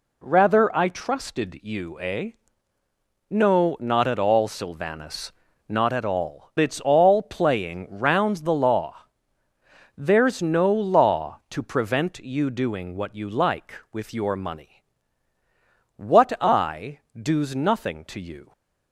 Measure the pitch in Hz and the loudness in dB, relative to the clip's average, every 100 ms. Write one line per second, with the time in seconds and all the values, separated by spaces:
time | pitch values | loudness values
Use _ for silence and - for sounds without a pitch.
0 | _ _ 127 170 196 214 220 156 180 - | _ _ 2 6 6 6 4 2 -2 -4
1 | - 262 - - 101 - 107 107 87 76 | -6 -6 -6 -6 -8 -8 -8 -8 -8 -8
2 | 90 101 208 _ _ _ _ _ _ _ | -6 -4 -8 _ _ _ _ _ _ _
3 | _ _ _ 202 208 185 175 147 117 120 | _ _ _ 2 4 4 2 -2 0 2
4 | 123 110 101 110 110 - 92 82 85 78 | 2 2 4 4 2 -6 -10 -8 -10 -10
5 | 78 - - _ _ _ - 110 117 123 | -12 -14 -14 _ _ _ -6 0 0 0
6 | 110 92 80 71 - - 147 - 135 151 | -2 -2 -4 -10 -6 -2 0 -2 2 6
7 | 180 202 - - 165 120 87 87 92 101 | 6 4 -2 -2 0 0 -4 -10 -12 -2
8 | 135 180 214 190 156 156 127 110 76 - | 0 2 0 -2 -2 0 2 0 -2 -14
9 | _ _ _ _ _ _ _ _ _ - | _ _ _ _ _ _ _ _ _ -8
10 | 143 214 254 - 170 165 190 214 196 185 | 2 4 4 0 0 2 2 2 2 4
11 | 117 80 76 - _ - 123 139 107 127 | 4 2 -4 -14 _ -10 -4 -4 0 -2
12 | 175 - 131 135 143 123 127 101 90 90 | -2 -8 -8 -4 -4 -2 -4 -4 -8 -8
13 | 101 104 104 113 170 90 - - _ 110 | -8 -8 -6 -2 -2 -2 -10 -20 _ -12
14 | 107 113 101 95 92 80 69 _ _ _ | -8 -4 -4 -4 -6 -10 -16 _ _ _
15 | _ _ _ _ _ _ _ _ _ - | _ _ _ _ _ _ _ _ _ -18
16 | 104 185 254 - - 120 82 78 110 147 | 4 4 4 0 2 2 0 -6 -12 -16
17 | _ 117 113 156 143 135 165 226 - 78 | _ -10 -2 -2 -2 -2 -2 -2 -6 -10
18 | 80 104 85 73 71 _ _ _ _ | -14 -14 -12 -14 -18 _ _ _ _